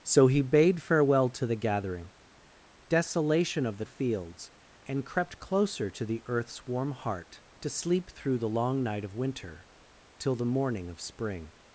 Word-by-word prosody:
So 135 -2 +8
he 140 +2 +5
bade 155 +6 +6
farewell 140 -5 +5
to 130 +1 -4
the 115 -1 0
gathering 100 -5 -3 0.8
desolation 165 -2 +2
of 110 -4 -4
the 110 - -6
fields 110 -8 -5 0.3
and 135 0 -3
crept 180 +6 -3
closer 195 - 0
to 100 - -6
the 115 +1 -4
earth's 120 -1 -4
warm 130 +3 -2
heart 110 -9 -7 0.2
to - - -4
sleep 180 +1 -1
through 130 -3 -2
the 115 -1 -2
long 125 +4 0
night 105 -3 -3
of 105 0 -10
winter, 125 - -6 0.5
till 130 -2 0
the 120 - -3
morning 120 -7 -1
of 85 -1 -13
spring. 95 -9 -7
125 Hz, 165 wpm, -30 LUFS, 105-140 Hz, 0.8 s, So